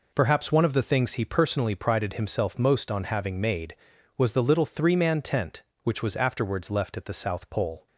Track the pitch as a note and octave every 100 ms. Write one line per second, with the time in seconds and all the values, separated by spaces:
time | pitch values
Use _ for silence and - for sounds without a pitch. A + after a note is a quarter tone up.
0 | _ - B2+ D3 - D3+ E3 C3+ - C3+
1 | B2 - A#2 - D#3+ - A#2 G2+ - A2
2 | G#2 - G#2+ - G2+ - B2+ C3+ - G2+
3 | F#2 G#2+ G2 F#2 A2 F2+ D#2+ - _ _
4 | _ - B2 C3 B2 D#3 D3 - E3 F3+
5 | E3 D#3 - C3+ E2+ - _ _ - G#2+
6 | A2 - B2+ - G2+ G2 - G#2 F#2 -
7 | - G2 G2+ F2 - - F2 D#2+ _